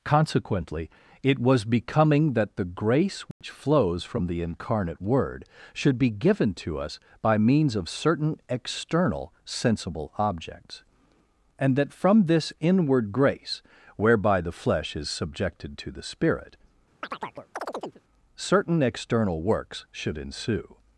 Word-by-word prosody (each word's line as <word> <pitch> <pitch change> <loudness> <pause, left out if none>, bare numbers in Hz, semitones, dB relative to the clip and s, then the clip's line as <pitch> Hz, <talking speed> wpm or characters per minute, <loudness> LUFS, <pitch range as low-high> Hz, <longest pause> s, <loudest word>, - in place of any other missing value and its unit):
Consequently 95 - 0 0.3
it 135 +1 +3
was 125 -2 +3
becoming 145 +6 +3
that 110 -4 0
the 105 - -3
grace 115 - 0
which - - -14
flows 90 - +1
from 90 - -4
the 85 -1 -4
incarnate 85 +1 -4
Word 65 +1 -1 0.3
should 140 -4 +2
be 130 -2 +4
given 110 - +2
to - - -7
us - - -8 0.2
by 110 -1 +4
means 135 +4 +4
of 95 -5 -3
certain 155 - 0
external 125 - -2
sensible - - -2
objects; 100 -6 -5 0.8
and 135 -1 +3
that 140 0 0
from 200 +3 +5
this 165 -2 +2
inward 150 - +3
grace, 135 +5 0 0.3
whereby 105 -3 +4
the 85 0 -6
flesh 85 - -2
is 75 -2 -5
subjected 70 - -6
to - - -10
the - - -15
Spirit, - - -2 1.8
certain 175 -3 +2
external 110 -8 0
works - - -2
should - - -6
ensue. 70 -2 -6
115 Hz, 125 wpm, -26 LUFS, 90-150 Hz, 1.8 s, from